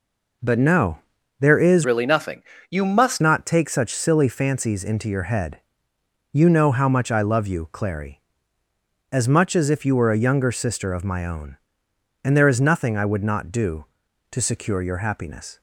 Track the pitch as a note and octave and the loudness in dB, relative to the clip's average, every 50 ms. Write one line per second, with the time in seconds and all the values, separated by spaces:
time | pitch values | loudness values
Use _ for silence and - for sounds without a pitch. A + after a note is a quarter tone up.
0 | _ _ _ _ _ _ _ _ - A#2+ A#2+ A2+ C3 D#3 F3+ F3+ A#2 F2 D#2 - | _ _ _ _ _ _ _ _ -2 0 2 2 4 4 4 2 2 0 -4 -8
1 | _ _ _ _ _ _ _ _ C3+ D3 D3+ B2 D#3 F3 F3+ F3 D3 C3 A#2 A#2 | _ _ _ _ _ _ _ _ 4 4 6 6 6 4 4 4 4 2 0 0
2 | A#2+ B2+ D#3 D3 - - C#2+ - _ - - - _ _ E3+ F#3 G3 F#3+ G3 A3 | 2 2 2 0 0 -6 -12 -14 _ -20 -20 -20 _ _ -4 -2 -2 2 4 2
3 | C4 B3+ - - D#3+ D#3+ D#3 - - - E3 E3+ D#3 - - D3 A#2+ - - - | 2 2 2 0 2 2 2 2 0 0 0 0 0 0 -2 -4 -4 -2 -4 -4
4 | - E3 D#3+ D#3 C#3+ B2 - - C3+ C3+ C3+ B2 - A#2 G#2 F#2+ F#2 G#2 A2 G#2+ | 0 0 2 2 2 0 0 -2 -2 -2 -2 -2 -2 -4 -4 -4 -4 -4 -4 -4
5 | - A2+ G2 F#2+ F2 E2+ A#2+ G#2 F2 D2+ - _ _ _ _ _ _ _ _ _ | -4 -4 -4 -4 -4 -4 -4 -4 -4 -6 -10 _ _ _ _ _ _ _ _ _
6 | _ _ _ _ _ _ - C#3+ D#3+ F3 E3+ D#3 D3+ D3 B2 B2 C#3 C3+ C3 B2+ | _ _ _ _ _ _ 0 4 4 6 6 6 4 4 2 2 2 2 2 0
7 | A#2+ - A2+ G#2+ G#2 G#2 A2 A2+ G#2 G2 F#2 E2+ D#2+ - - - A2+ G2 E2 D2+ | 0 0 -2 0 0 0 0 0 -2 -2 -4 -6 -6 -8 -8 -6 -6 -6 -6 -6
8 | D2 C#2+ D2 _ _ _ _ _ _ _ _ _ _ _ _ _ _ _ _ _ | -10 -14 -16 _ _ _ _ _ _ _ _ _ _ _ _ _ _ _ _ _
9 | _ _ - C3+ A#2 B2 C#3+ D#3+ F#3 - - F#3 D3+ C#3 D3+ - - C#3 C3+ B2 | _ _ -2 -2 0 2 2 2 2 2 0 -2 0 0 -2 -2 -2 -2 0 2
10 | A#2+ A2+ G#2+ A2 A#2 B2+ C#3 C#3+ B2+ B2 A2+ - - A#2+ G#2+ - - F#2+ F2+ F2+ | 2 2 2 2 0 0 0 0 -2 -2 -4 -4 -6 -6 -6 -4 -6 -6 -6 -4
11 | F2 G2+ F2+ F2+ F2 F2 E2 D#2 D2 C#2 C#2 _ _ _ _ _ _ _ _ _ | -4 -6 -6 -6 -6 -6 -8 -8 -10 -14 -16 _ _ _ _ _ _ _ _ _
12 | _ _ _ _ - C3+ C#3+ D3 C#3+ C#3+ B2+ A2+ C#3 D3+ E3+ - - A#2+ G#2+ G#2 | _ _ _ _ -2 0 4 4 6 4 4 4 2 2 2 0 -2 -4 -2 -2
13 | G#2 G2+ G#2 G2+ G2 A2 G#2+ G2 - D#2 G2 A#2+ A2+ F2+ D#2 D#2 D2 _ _ _ | -2 -2 -2 -2 -2 -2 -4 -4 -6 -6 -4 -4 -4 -4 -4 -8 -12 _ _ _
14 | _ _ _ _ _ _ - B2+ A#2 - A#2 - - - G2+ F#2 F#2 F2+ A2 G2+ | _ _ _ _ _ _ -8 -6 -4 -4 -6 -6 -4 -4 -4 -2 -2 -4 -6 -4
15 | A2 A2 G2+ - F#2 D#2 B1 - - - - _ | -4 -6 -6 -6 -10 -14 -14 -16 -18 -18 -18 _